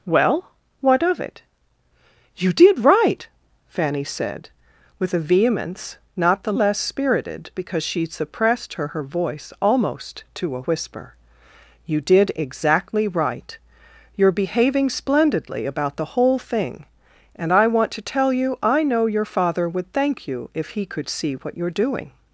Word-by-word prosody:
"Well, 255 - +3 0.3
what 265 +2 +4
of 360 +1 +1
it?" - - -9 0.9
"You 185 -1 0
did 375 - +8
right!" 440 +4 +5 0.4
Fanny 145 -5 -2
said - - -6 0.5
with 185 0 -3
a 175 - +2
vehemence 190 +3 0 0.2
not 180 +1 +2
the 210 - -3
less 205 0 +2
spirited 275 -3 -2
because 180 -3 -4
she 165 0 -2
suppressed 225 +10 -1
her 145 -3 -4
her 155 - -3
voice 150 +1 -5
almost 255 - 0
to 170 -8 -5
a 125 - -7
whisper. 160 - -5 0.7
"You 155 -2 -1
did 190 +6 +5
exactly 155 +8 0
right! 180 - -3 0.6
You're 195 -2 +5
behaving 250 +8 +1
splendidly 295 - 0
about 140 +1 -4
the 155 +6 -6
whole 255 +1 +4
thing, 230 -3 -5 0.5
and 165 +1 -4
I 210 +4 +7
want 225 -1 +2
to 220 - -7
tell 265 +3 0
you 260 0 -1
I 300 +5 +3
know 230 -5 +2
your 215 -1 0
father 175 -3 0
would 180 +1 -6
thank 280 -1 -1
you 130 -4 -7
if 160 - -5
he 205 -3 -5
could 150 -4 -8
see 150 -4 -3
what 130 - -10
you're 175 0 -3
doing." 210 +10 -3
195 Hz, 155 wpm, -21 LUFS, 165-250 Hz, 0.9 s, did